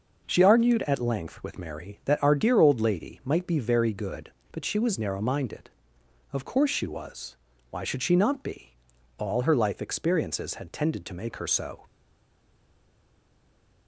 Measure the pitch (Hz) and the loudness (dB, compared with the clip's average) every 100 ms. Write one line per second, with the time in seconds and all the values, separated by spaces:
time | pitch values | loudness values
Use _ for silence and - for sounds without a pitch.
0 | _ _ - - 185 233 240 233 - 139 | _ _ -4 6 8 8 6 2 2 0
1 | 120 110 82 - - - 85 76 - - | 0 -2 -4 -8 -10 -8 -8 -8 -10 -8
2 | - 147 147 147 220 247 151 120 110 95 | -2 2 4 4 4 6 6 6 2 0
3 | - - 127 165 175 160 110 120 117 104 | -6 -12 -2 -2 0 -2 2 2 2 -2
4 | 101 71 - _ _ 156 - 208 233 190 | -6 -6 -12 _ _ -10 -4 -2 -2 -2
5 | 104 98 110 143 127 - - _ _ _ | -2 -2 0 0 -2 -6 -16 _ _ _
6 | _ _ _ - - 262 285 - 87 78 | _ _ _ -8 -2 0 0 0 -4 -6
7 | 73 - - - _ _ _ 90 92 131 | -10 -12 -16 -18 _ _ _ -8 -6 -6
8 | - 175 220 285 - - - _ _ _ | 2 2 2 0 -6 -10 -16 _ _ _
9 | _ - 107 110 127 139 104 104 110 - | _ -6 -2 0 2 2 2 0 -6 -4
10 | 165 180 92 - 87 - 85 - 156 117 | 0 0 -2 -6 -8 -10 -12 -2 -2 -2
11 | - 90 117 - 85 - 73 - - _ | -8 -8 -8 -6 -2 -2 -2 -10 -18 _
12 | _ _ _ _ _ _ _ _ _ _ | _ _ _ _ _ _ _ _ _ _
13 | _ _ _ _ _ _ _ _ | _ _ _ _ _ _ _ _